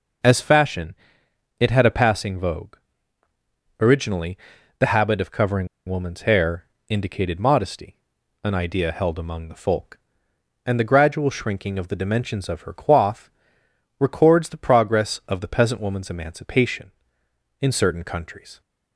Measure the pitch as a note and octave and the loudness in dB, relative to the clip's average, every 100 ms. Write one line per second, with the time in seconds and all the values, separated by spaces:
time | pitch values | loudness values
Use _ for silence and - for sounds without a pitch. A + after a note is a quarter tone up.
0 | _ _ B2 B2 - D3+ D3 - D#2+ - | _ _ 2 2 4 4 4 -4 -10 -14
1 | _ _ _ _ _ _ A#2+ B2 A#2+ - | _ _ _ _ _ _ 2 4 4 4
2 | A#2 G#2 G#2 F#2 F2+ D#2+ - _ _ _ | 2 2 -4 -4 -4 -4 -12 _ _ _
3 | _ _ _ _ _ _ _ _ A2 C#3 | _ _ _ _ _ _ _ _ 2 2
4 | - F#2 E2+ F#2 - _ _ _ B2+ A2+ | 0 -6 -6 -10 -20 _ _ _ 0 2
5 | G#2+ G#2 F#2 - G2+ G2 F2+ _ - F#2 | 2 0 -4 -2 -2 0 -6 _ -8 -6
6 | F2+ F2 - G#2 E2 E2+ _ _ _ G#2 | -6 -6 2 2 2 -4 _ _ _ -6
7 | G2 - F2+ F#2+ A#2+ C#3+ G2 - - _ | -4 -6 -6 -2 0 0 -2 -10 -18 _
8 | _ _ _ _ G#2 F#2+ F2 F#2+ D#2+ - | _ _ _ _ -4 -2 -2 -2 -4 -2
9 | F2+ E2 E2 E2+ D#2+ D2+ - F2 _ - | -4 -4 -10 -10 -12 -8 -4 -4 _ -20
10 | _ _ _ _ _ _ - A#2+ A2 C#3 | _ _ _ _ _ _ -6 -4 2 4
11 | D3 D3+ C#3+ - A2+ G2 G2+ F#2+ F2 F#2 | 4 2 -4 -4 -8 -6 -6 -6 -6 -6
12 | F#2+ A2+ B2+ G#2+ F#2 F2+ - - - D3 | -2 -2 -2 -8 -6 -10 -10 -8 4 4
13 | G2+ G#2+ _ _ _ _ _ _ _ _ | 4 -2 _ _ _ _ _ _ _ _
14 | C3+ - D#3+ E3+ D#3+ - - A#2+ G#2+ A2 | -4 4 6 6 0 -10 2 4 4 0
15 | G#2 - - F#2+ G2+ - A#2 G#2+ G#2 G2 | 0 -8 -6 -6 -4 0 0 0 -4 -6
16 | F2+ F2 E2 - - C3 B2 - - _ | -8 -10 -10 -14 -2 0 0 -4 -14 _
17 | _ _ _ _ _ _ C#3 - F#2+ E2+ | _ _ _ _ _ _ -4 0 0 -2
18 | F2 F2 E2 - - - _ _ _ | -8 -10 -10 -18 -20 -20 _ _ _